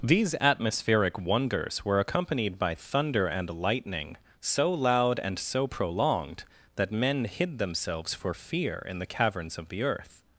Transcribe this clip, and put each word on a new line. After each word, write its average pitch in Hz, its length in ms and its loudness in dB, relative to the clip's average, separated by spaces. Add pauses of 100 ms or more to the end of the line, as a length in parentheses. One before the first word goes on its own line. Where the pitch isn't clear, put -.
These 165 380 4
atmospheric 110 760 4
wonders 104 680 0
were 98 140 4
accompanied 113 580 0
by 87 160 0
thunder 131 540 0
and 87 240 -2
lightning 85 680 -4 (220)
so 156 320 0
loud 123 480 2
and 95 180 -4
so 135 300 -2
prolonged 90 800 -2 (300)
that 98 140 0
men 123 360 0
hid 170 320 -4
themselves 85 560 -4
for 90 200 -2
fear - 540 -4
in 92 120 -6
the 87 60 -4
caverns 92 520 0
of 80 100 -10
the 98 160 -6
earth. - 400 -6 (160)